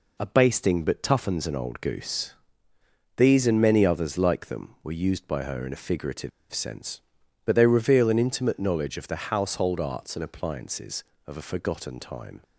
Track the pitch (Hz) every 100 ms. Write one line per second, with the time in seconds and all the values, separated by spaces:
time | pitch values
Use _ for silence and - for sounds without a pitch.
0 | _ _ 101 131 127 - 98 87 80 -
1 | - 135 - 87 80 69 62 60 69 53
2 | - - - _ _ _ _ _ _ _
3 | _ - 131 135 123 110 110 110 95 82
4 | 80 87 90 80 - 57 50 _ 78 82
5 | 92 92 - 73 67 65 65 69 - 87
6 | 71 - 71 _ _ - - 52 - -
7 | _ _ _ _ - 110 120 120 113 135
8 | 113 113 127 - 123 - 98 82 71 -
9 | - 80 - 107 98 - 92 87 73 64
10 | - - 80 - 82 69 50 - 53 -
11 | - _ - 73 - 90 95 85 - 62
12 | - 62 52 50 _